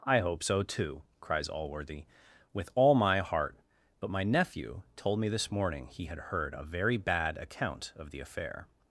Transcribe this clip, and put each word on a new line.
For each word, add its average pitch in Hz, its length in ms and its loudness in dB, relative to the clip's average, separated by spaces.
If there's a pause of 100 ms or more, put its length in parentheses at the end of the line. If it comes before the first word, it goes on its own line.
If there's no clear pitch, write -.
"I 131 160 6
hope 87 240 2
so 98 200 4
too," 76 400 -4 (160)
cries 76 280 0
Allworthy, 76 580 -6 (480)
"with 98 220 -2
all 135 200 8
my 98 240 6
heart; 78 380 -2 (420)
but - 100 -6
my 95 140 -2
nephew 98 580 0 (140)
told 104 240 0
me 110 100 2
this 107 220 -2
morning 87 360 0
he - 180 -10
had 80 120 -10
heard 76 360 -4
a 69 100 -10
very 90 340 0
bad 85 400 0
account - 580 -6
of 76 140 -12
the 71 100 -10
affair." - 480 -8 (240)